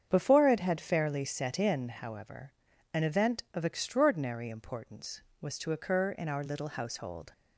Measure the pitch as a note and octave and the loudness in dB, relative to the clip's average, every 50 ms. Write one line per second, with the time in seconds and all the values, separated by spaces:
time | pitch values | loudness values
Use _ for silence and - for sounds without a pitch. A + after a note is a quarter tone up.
0 | _ _ - F#3 - - - D4 D4 C#4 B3 G#3+ F3+ F#3 E3+ D#3 - - F3 D#3+ | _ _ 2 2 6 8 8 8 10 8 6 6 4 0 0 -2 0 0 2 2
1 | D3+ D3+ C#3+ C#3+ C#3 - - - C#3 B2+ - - G3+ G#3+ E3+ C3+ B2 A#2+ A2 - | 2 2 0 -2 -4 -6 -4 -4 -4 -4 -2 0 2 2 2 0 -2 -6 -8 -8
2 | - A#2 A2 G#2 - - - - C3+ C#3 _ _ _ _ _ _ _ _ - D#3+ | -10 -10 -8 -10 -12 -14 -14 -14 -14 -16 _ _ _ _ _ _ _ _ -2 0
3 | D#3 D#3 D3+ G3 G#3+ A#3+ B3 - - _ - F3 D#3 E3 - - - - - B3 | 0 2 2 2 2 2 0 -2 -8 _ -6 -4 -4 -4 -4 -4 -8 -4 2 4
4 | D4 D4+ A3 D#3+ C#3 B2 A#2+ A#2 A#2+ A#2 A2 A2 - - B2+ A#2 A2+ _ A2+ - | 4 4 4 2 -2 -4 -4 -6 -6 -8 -8 -10 -10 -8 -8 -8 -8 _ -16 -14
5 | - - - - _ _ _ _ - D3 - - - E3 D#3+ D3+ - - F#3 F#3 | -12 -14 -14 -14 _ _ _ _ -10 -10 -8 -6 -4 -4 -4 -4 -2 -2 0 0
6 | F#3+ G3 - - E3+ D#3 C#3+ C#3+ D3 C#3 D3 D3 D3 D3+ - - A#2+ A2+ - - | 0 0 -4 -6 -4 -4 -4 -4 -4 -6 -6 -6 -6 -8 -6 -6 -6 -6 -8 -8
7 | A#2+ F#2 F2 E2 D2+ - - _ _ _ _ | -8 -8 -10 -10 -12 -16 -20 _ _ _ _